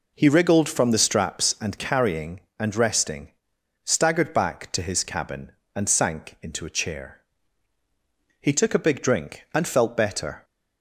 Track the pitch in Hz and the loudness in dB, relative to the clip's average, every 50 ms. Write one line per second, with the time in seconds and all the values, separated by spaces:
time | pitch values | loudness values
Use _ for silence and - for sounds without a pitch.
0 | _ _ _ - 156 147 135 170 180 175 170 160 151 - - - 123 120 113 104 | _ _ _ 4 4 6 6 6 6 6 6 4 4 2 0 0 2 2 4 2
1 | - - - 110 95 85 - - - - - _ 117 104 - - - - 143 131 | 2 2 2 2 0 0 -2 -4 -4 -4 -4 _ -6 -6 -6 -6 -4 -2 0 2
2 | 127 107 82 80 78 80 87 95 _ _ _ - 110 110 101 110 120 107 - - | 2 0 0 -4 -6 -8 -12 -14 _ _ _ -4 -4 -2 2 2 0 2 2 -2
3 | - - 76 71 71 - _ _ _ _ _ _ _ _ _ _ _ - - - | -4 -4 -6 -12 -14 -18 _ _ _ _ _ _ _ _ _ _ _ -4 0 2
4 | 165 160 165 170 156 117 - 117 98 85 73 - - - - - 82 95 90 - | 2 2 2 0 -2 0 0 0 0 0 -4 -8 -14 -8 -8 -6 -6 -4 -4 -4
5 | - - - 87 78 - 69 69 67 67 _ _ _ _ _ 101 101 - - - | -6 -4 -6 -8 -6 -6 -10 -12 -12 -16 _ _ _ _ _ -6 -2 0 0 0
6 | 139 95 80 76 - - - _ - 82 76 - 85 80 - - - 90 80 69 | 0 -2 -2 -8 -14 -18 -20 _ -14 -12 -10 -10 -12 -6 -6 -4 -4 -4 -8 -10
7 | 67 - - _ _ _ _ _ _ _ _ _ _ _ _ _ _ _ _ _ | -12 -14 -18 _ _ _ _ _ _ _ _ _ _ _ _ _ _ _ _ _
8 | _ _ _ _ _ _ _ _ - 147 143 - 220 220 - 185 - 165 139 - | _ _ _ _ _ _ _ _ -2 0 2 2 0 2 0 2 2 2 0 2
9 | - 131 123 87 73 - - - - _ - 151 170 - - 131 117 113 - - | 0 0 0 0 -2 -10 -16 -20 -20 _ -4 -2 -2 2 2 2 2 2 2 0
10 | 110 101 - - - 76 - - _ _ _ _ _ _ _ _ | -2 0 -2 -8 -8 -8 -10 -12 _ _ _ _ _ _ _ _